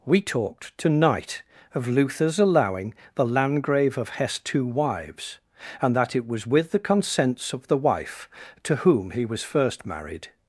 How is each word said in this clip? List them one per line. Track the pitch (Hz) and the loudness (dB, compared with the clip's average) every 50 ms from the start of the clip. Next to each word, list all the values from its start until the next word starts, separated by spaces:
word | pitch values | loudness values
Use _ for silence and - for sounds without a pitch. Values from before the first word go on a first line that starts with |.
| _ | _
We | - 165 202 | 2 2 2
talked | 202 - - 123 107 - - _ - - _ - | 2 0 -2 -2 -2 -2 -6 _ -20 -20 _ -2
to | - 165 | 0 2
night | 151 151 160 156 117 85 - - - - - _ _ - - _ - | 4 6 6 4 4 2 -4 -8 -12 -14 -14 _ _ -20 -20 _ -8
of | 143 123 | -6 -2
Luther's | 120 123 139 139 135 - - 160 160 156 208 | 0 2 2 2 2 0 -2 -2 0 2 2
allowing | 202 196 175 156 117 98 95 92 98 110 - - - - _ | 2 4 6 4 4 2 -2 -4 -6 -8 -10 -12 -20 -10 _
the | - 131 | -2 0
Landgrave | 117 120 131 135 139 143 147 139 - 143 139 139 135 - 135 | 2 2 2 2 2 0 0 0 0 2 2 2 2 0 -2
of | 113 - | -6 -6
Hesse | - - 139 120 - - | -4 -4 -4 -4 -4 -8
two | _ - - 143 127 | _ -2 -2 -2 -2
wives, | 123 120 135 151 139 104 85 76 76 - - - - - _ _ _ _ _ - - - - | 0 -2 -2 -2 -2 -2 -6 -8 -12 -14 -14 -14 -16 -16 _ _ _ _ _ -18 -18 -6 -2
and | - 127 120 | 0 2 4
that | 127 123 - - | 2 2 2 0
it | 131 117 | -4 -2
was | 117 117 110 - | -2 -6 -6 -2
with | 117 131 156 165 165 | 2 2 2 2 2
the | - 202 | -2 -2
consents | - - 196 202 190 - - - 143 127 123 - - - | 2 2 2 2 2 0 0 2 2 0 0 -2 -6 -10
of | - 127 _ - | -10 -10 _ 0
the | 151 | 0
wife | 139 139 143 101 82 78 - - - - _ - - - - - _ | 2 2 2 0 0 -4 -10 -14 -16 -18 _ -20 -20 -20 -20 -20 _
to | _ - 156 | _ -4 -4
whom | - - 185 156 107 95 92 | 2 4 4 4 4 0 -4
he | 87 120 120 | -4 -4 -4
was | 110 113 107 - | -4 -4 -8 -8
first | - - 151 135 120 - - - | -2 0 0 0 0 -2 -6 -10
married. | 101 82 78 78 76 82 80 - - _ _ _ | -10 -10 -10 -10 -12 -12 -14 -14 -18 _ _ _